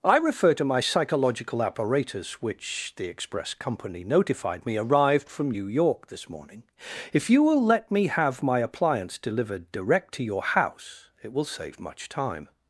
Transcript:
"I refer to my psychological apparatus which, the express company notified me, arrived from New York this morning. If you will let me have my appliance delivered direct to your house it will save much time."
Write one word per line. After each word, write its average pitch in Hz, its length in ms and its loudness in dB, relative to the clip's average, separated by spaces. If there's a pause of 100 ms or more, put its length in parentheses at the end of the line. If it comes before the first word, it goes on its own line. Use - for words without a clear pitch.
"I 233 140 6
refer 285 380 4
to 147 100 0
my 131 160 2
psychological 127 800 0
apparatus 107 800 -2
which, - 540 -8
the 92 120 -6
express - 460 -8
company 98 480 -6
notified 104 640 0
me, 113 120 -2
arrived 143 500 4
from 143 240 -4
New 101 180 -4
York 135 400 0
this - 220 -16
morning. 80 320 -16 (520)
If 156 180 2
you 269 100 8
will 302 220 4
let 220 260 2
me 202 160 2
have 143 380 0
my 127 160 2
appliance 117 580 -2
delivered 107 540 -4
direct 110 440 0
to 139 80 -6
your 104 200 -4
house - 680 -2 (140)
it 110 100 -12
will 147 140 -2
save - 340 -12
much - 300 -12
time." 95 400 -6 (200)